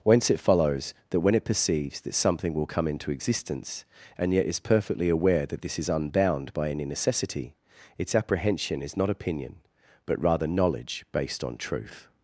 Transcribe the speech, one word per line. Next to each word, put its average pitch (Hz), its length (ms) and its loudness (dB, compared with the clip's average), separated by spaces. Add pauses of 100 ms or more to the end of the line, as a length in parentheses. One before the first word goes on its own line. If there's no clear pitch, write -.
Whence 113 260 6
it 92 100 4
follows 78 540 2 (180)
that 90 80 2
when 95 160 4
it 113 100 0
perceives - 560 -2
that - 120 -10
something 87 400 0
will 76 120 0
come 80 220 -2
into 73 240 -4
existence, - 760 -4 (320)
and 90 160 0
yet 92 120 2
is 85 140 -4
perfectly 107 500 2
aware 82 360 4
that - 160 -8
this - 180 -6
is 82 100 -2
unbound 78 640 0
by 76 160 -2
any 73 180 -4
necessity, 71 680 -4 (440)
its - 180 -2
apprehension 90 680 0
is 73 140 -8
not 95 140 0
opinion, 78 460 -6 (500)
but - 140 -2
rather 82 280 2
knowledge 82 640 0
based 71 320 -4
on 60 120 -6
truth. - 540 -8 (140)